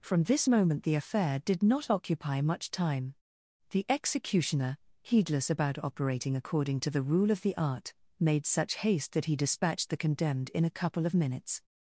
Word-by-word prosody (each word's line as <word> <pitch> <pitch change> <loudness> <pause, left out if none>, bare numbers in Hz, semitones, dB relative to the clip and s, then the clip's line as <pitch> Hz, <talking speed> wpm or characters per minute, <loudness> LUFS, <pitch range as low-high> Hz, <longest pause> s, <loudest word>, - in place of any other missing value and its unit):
From 180 -4 +2
this 265 - +3
moment 190 - +4
the 155 -2 +2
affair 150 -3 0
did 190 +4 -1
not 250 +5 +3
occupy 155 -8 -1
much 165 +4 -1
time. 140 -7 -2 0.6
The 195 0 0
executioner, 170 - 0 0.2
heedless 165 - +2
about 145 -3 -1
operating 135 -1 -2
according 140 0 -2
to 150 - -1
the 140 -2 0
rule 180 +10 +3
of 195 -3 0
the 200 -2 0
art, 145 -6 -3 0.3
made 150 -4 +2
such 160 - +1
haste 200 -10 0
that 160 -2 0
he 155 -2 0
dispatched 155 +4 0
the 160 - -1
condemned 145 -4 -1
in 165 - +1
a 165 - 0
couple 170 0 -2
of 175 - -1
minutes. 140 -8 -1
160 Hz, 180 wpm, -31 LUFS, 140-185 Hz, 0.6 s, moment